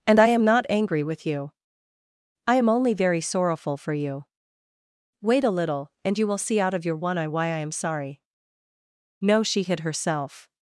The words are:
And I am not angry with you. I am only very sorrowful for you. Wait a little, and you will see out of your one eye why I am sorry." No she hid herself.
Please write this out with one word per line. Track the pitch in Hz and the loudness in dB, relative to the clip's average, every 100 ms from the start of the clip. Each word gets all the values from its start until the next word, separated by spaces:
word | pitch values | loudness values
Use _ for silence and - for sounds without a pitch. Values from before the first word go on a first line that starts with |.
| - | 4
And | 214 | 6
I | 226 | 6
am | 240 | 4
not | 214 233 - | 4 2 2
angry | 208 214 156 | -2 0 -2
with | 147 156 | -4 -6
you. | 160 143 143 _ _ _ _ _ _ _ _ _ - | -6 -6 -8 _ _ _ _ _ _ _ _ _ 0
I | |
am | 254 233 | 2 4
only | 233 254 | 2 0
very | 190 185 170 | 2 2 0
sorrowful | - 190 180 160 - 143 | -2 0 0 -2 -4 -6
for | - | -4
you. | 147 143 139 - _ _ _ _ _ _ _ _ _ | -4 -4 -8 -14 _ _ _ _ _ _ _ _ _
Wait | 208 262 | 0 2
a | 254 | 2
little, | 180 160 143 139 _ | 0 -2 -4 -6 _
and | 190 208 | -4 0
you | |
will | 214 202 | 0 -2
see | - 214 | 0 0
out | 190 | 0
of | 185 | -2
your | 170 | -4
one | 156 175 180 | -4 -4 -2
eye | 156 | -2
why | 160 | -2
I | 165 160 | -2 -4
am | 151 | -6
sorry." | - 175 156 139 139 _ _ _ _ _ _ _ _ _ _ | -6 -4 -4 -8 -12 _ _ _ _ _ _ _ _ _ _
No | 196 214 | 2 2
she | 214 208 | 2 -2
hid | 180 170 | -2 -2
herself. | 160 151 185 156 143 - - _ | -4 -4 -4 -4 -6 -12 -20 _